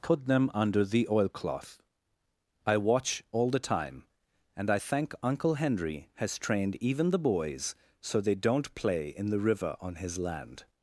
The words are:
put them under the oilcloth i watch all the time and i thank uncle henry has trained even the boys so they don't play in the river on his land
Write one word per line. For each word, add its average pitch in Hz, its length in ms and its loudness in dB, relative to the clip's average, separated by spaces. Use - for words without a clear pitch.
put 151 240 2
them 131 280 4
under 104 320 4
the 110 220 2
oilcloth 98 720 0
i 107 120 4
watch 113 540 0
all 120 180 2
the 131 100 2
time 73 460 -4
and 101 140 -2
i 104 100 4
thank 147 340 -4
uncle 139 320 0
henry 90 640 -2
has - 240 -4
trained 98 420 0
even 139 300 0
the 185 80 0
boys 80 560 -2
so - 200 -2
they 101 140 2
don't 120 400 0
play 85 340 -2
in 101 200 -4
the 104 100 0
river 101 400 0
on 90 180 -8
his 90 200 -6
land 78 480 -6